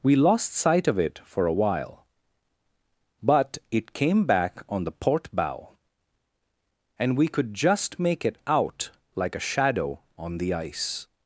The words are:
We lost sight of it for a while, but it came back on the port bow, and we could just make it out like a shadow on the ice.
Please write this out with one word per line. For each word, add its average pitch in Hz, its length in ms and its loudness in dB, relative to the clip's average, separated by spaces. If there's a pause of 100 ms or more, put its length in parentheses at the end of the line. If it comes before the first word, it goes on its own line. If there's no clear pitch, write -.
We 139 120 6
lost 170 420 2
sight 170 300 2
of 113 100 2
it 80 260 -2
for - 220 -2
a 82 80 2
while, 90 540 -2 (1160)
but 139 380 2 (100)
it - 240 -2
came 185 320 2
back 92 440 0
on 95 160 -2
the 82 80 -4
port - 420 -2
bow, 78 380 -4 (1300)
and 127 180 0
we 151 100 4
could 120 280 -4
just 180 440 0
make 175 240 0
it 110 140 -2 (100)
out 127 440 -2 (240)
like 92 200 -2
a - 120 -8
shadow 98 540 -2 (180)
on 85 180 -6
the 90 160 -2
ice. - 540 -8 (180)